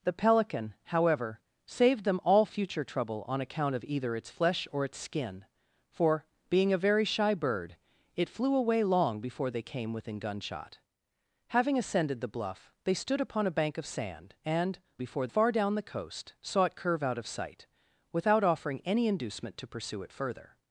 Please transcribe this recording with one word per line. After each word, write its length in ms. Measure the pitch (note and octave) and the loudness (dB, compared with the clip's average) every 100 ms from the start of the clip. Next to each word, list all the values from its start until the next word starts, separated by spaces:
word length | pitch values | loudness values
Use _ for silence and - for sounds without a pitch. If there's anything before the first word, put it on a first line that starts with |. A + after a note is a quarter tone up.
The 100 | - | -2
pelican, 600 | F3 A3 A3+ G#3+ B2+ A2 - | 2 6 6 4 -4 -6 -10
however, 560 | - E3+ E3+ D3+ A#2 A2 _ _ - | -2 2 4 2 -2 -8 _ _ -20
saved 380 | - B3 B3+ | 4 4 4
them 140 | G3 F#3 | 0 0
all 220 | E3+ G3+ | 6 6
future 380 | G#3+ - F#3+ - | 4 0 -2 -2
trouble 400 | C3+ C#3 A2 A2 A2 | -2 -4 -2 -4 -4
on 120 | C3+ | -4
account 360 | C3 - C#3+ | -4 -2 -2
of 80 | B2+ | -2
either 320 | B2+ C#3+ B2 | -2 -2 -2
its 160 | A2+ - | -4 -8
flesh 360 | - E3+ F3+ - | 0 0 0 -4
or 120 | C#3+ | -4
its 140 | C#3 - | -4 -6
skin, 480 | - D#3+ A#2 F#2+ G2 _ _ _ _ | -6 -6 -6 -8 -18 _ _ _ _
for, 340 | - E3 D#3 _ _ _ | 2 2 2 _ _ _
being 240 | F3+ G3 | 2 4
a 40 | F#3+ | 2
very 280 | G3 G#3+ | 4 2
shy 300 | G#3+ - G#3 | 2 2 2
bird, 400 | G3 C#3+ G#2 E2+ E2 _ _ _ | 2 0 -2 -6 -14 _ _ _
it 140 | - F3 | -4 -4
flew 260 | - C4 | 0 0
away 280 | C4+ A3+ A3+ | 2 2 2
long 360 | G3+ F#3 D3 G#2 | 4 4 2 0
before 320 | B2 - C3 | -6 -4 -2
they 100 | A#2 | -2
came 320 | - C3+ A2 | -6 -6 -4
within 240 | A2+ A2+ G#2+ | -6 -6 -6
gunshot. 600 | G#2+ G2+ - D#2+ D#2+ - _ _ _ _ _ _ _ | -4 -6 -8 -10 -10 -20 _ _ _ _ _ _ _
Having 280 | A#3+ B3 C4+ | 0 2 0
ascended 420 | - F#3+ D3+ B2 | 0 0 0 -2
the 80 | A#2 | -4
bluff, 440 | A#2 G2+ F#2+ - _ | -6 -6 -8 -18 _
they 120 | - | -4
stood 260 | F#3 - C#4 | -2 -2 -2
upon 240 | C#4 G#3+ | -2 -2
a 60 | G3+ | 0
bank 260 | D#3+ D3+ D3+ | 0 -2 -2
of 80 | |
sand, 480 | D3 - G#2 D#2 F2+ - | -8 -6 -6 -8 -18 -10
and 360 | D#3+ E3 F#3 F3+ _ - | -2 0 0 -4 _ -10
before 320 | B2 C#3+ B2+ | -6 -4 0
far 260 | G#3+ A3+ | 2 2
down 240 | A3 G3+ G#3 | 2 0 -2
the 60 | |
coast 520 | - A2+ D#2+ - - _ | -4 -8 -8 -12 -14 _
saw 220 | - G3+ | -2 2
it 120 | F#3 - | 2 0
curve 280 | F3+ E3 | -2 0
out 140 | C#3 A#2 | 0 -2
of 100 | - | -6
sight, 380 | - E2 - - _ _ _ _ | -8 -8 -10 -20 _ _ _ _
without 320 | E3+ G#3+ G#3+ G3 | -2 4 4 4
offering 360 | D#3+ D3 C3+ - | 2 -2 -4 0
any 220 | A3 A#3 | 2 2
inducement 500 | F#3+ A#2 - A2 - | 0 -4 -6 -10 -10
to 100 | A#2 | -10
pursue 360 | A#2 - G#2 | -10 -8 -8
it 80 | F#2 | -10
further. 420 | - C3+ A2 D#2+ _ _ | -6 -6 -6 -14 _ _